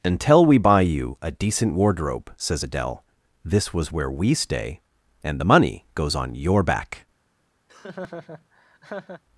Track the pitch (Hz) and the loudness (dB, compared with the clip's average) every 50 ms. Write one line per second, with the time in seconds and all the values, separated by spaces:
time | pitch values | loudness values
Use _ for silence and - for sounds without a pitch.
0 | - 90 90 87 - - 147 170 170 151 143 123 98 104 101 98 92 87 78 69 | 0 -2 -2 0 4 6 6 8 8 8 6 6 6 6 6 6 4 2 0 -2
1 | 64 62 62 _ - 82 - _ 95 107 - - - 110 73 90 101 104 95 85 | -4 -6 -10 _ -10 -10 -6 _ -4 -4 -2 0 -2 -2 0 2 2 2 2 0
2 | 78 71 62 60 - - - _ - - 87 69 65 64 67 69 62 64 64 - | -2 -4 -4 -6 -10 -16 -14 _ -6 -6 -6 -6 -6 -8 -8 -6 -6 -8 -8 -12
3 | _ _ _ _ _ _ _ _ _ 80 90 104 - - - 85 80 - 78 80 | _ _ _ _ _ _ _ _ _ 0 0 0 0 0 -4 -4 -4 -4 -4 -6
4 | 69 65 67 69 92 120 160 - - _ 69 60 55 58 - - _ _ _ _ | -6 -4 -4 -2 0 0 0 -2 -2 _ -6 -6 -6 -10 -12 -14 _ _ _ _
5 | _ _ _ _ - 78 73 65 76 92 135 175 123 67 52 - _ _ _ - | _ _ _ _ -8 -6 -4 -2 2 4 4 4 4 2 -4 -10 _ _ _ -4
6 | 78 73 73 69 64 64 60 64 69 87 95 101 90 - 62 50 - _ - - | -4 -4 -4 -4 -6 -6 -8 -6 -2 2 2 2 2 0 -2 -4 -6 _ -18 -20
7 | _ _ _ _ _ _ _ _ _ _ _ _ _ _ _ - - 196 180 190 | _ _ _ _ _ _ _ _ _ _ _ _ _ _ _ -20 -20 -16 -14 -14
8 | 185 175 175 170 156 - 156 156 _ _ _ _ _ _ _ _ _ - 214 196 | -14 -12 -14 -18 -16 -18 -20 -20 _ _ _ _ _ _ _ _ _ -14 -14 -14
9 | 185 - 180 160 _ _ _ | -14 -16 -20 -20 _ _ _